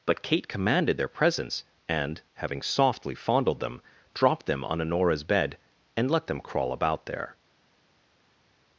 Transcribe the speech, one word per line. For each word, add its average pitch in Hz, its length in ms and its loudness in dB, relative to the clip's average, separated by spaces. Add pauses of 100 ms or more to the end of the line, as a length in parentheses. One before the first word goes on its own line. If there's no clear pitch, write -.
But - 160 2
Kate 165 240 0
commanded 101 500 2
their 67 140 -2
presence, - 560 -2 (240)
and, 78 320 -2 (140)
having 71 260 -6
softly 120 540 0
fondled 117 460 2
them, 60 200 -6 (320)
dropped 131 320 2
them 69 200 0
on 82 160 -2
Honora's 82 420 2
bed 82 340 0 (400)
and 113 140 0
let 160 160 0
them 73 140 -4
crawl 65 320 -2
about 80 340 0
there. - 300 -8 (1400)